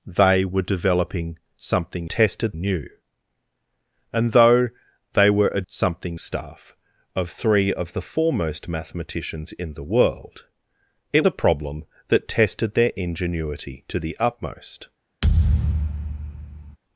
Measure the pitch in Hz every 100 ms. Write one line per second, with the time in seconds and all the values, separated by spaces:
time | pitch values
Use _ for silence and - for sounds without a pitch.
0 | - 87 95 95 95 95 90 95 95 90
1 | 87 92 82 82 _ _ - 95 85 87
2 | 85 - 107 - 113 80 98 90 - _
3 | _ _ _ _ _ _ _ _ _ _
4 | _ 117 117 120 117 123 123 _ _ _
5 | _ - 101 101 101 98 92 - 104 82
6 | 90 82 - 78 71 76 - _ _ _
7 | _ - 123 - 226 208 196 - 180 101
8 | - - 165 123 82 76 - 82 80 87
9 | 80 85 - 80 78 - 85 76 73 117
10 | 101 - - - _ _ _ _ _ _
11 | _ 151 185 - 95 73 73 76 - _
12 | _ 113 - - 107 - 110 117 117 -
13 | 87 82 87 87 78 71 - 67 - 90
14 | 80 - 117 - 78 - - - - _
15 | _ _ - - - - - - - -
16 | - - - - - - - - _